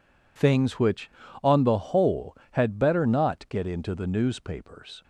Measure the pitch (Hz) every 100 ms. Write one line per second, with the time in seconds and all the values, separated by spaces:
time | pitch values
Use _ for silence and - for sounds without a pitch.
0 | _ _ _ - 143 131 131 - 117 98
1 | - - - - 139 143 123 107 - 185
2 | 165 76 - - _ - 120 104 139 170
3 | 135 127 151 - - 104 90 87 85 87
4 | 92 98 123 120 - 71 - - - -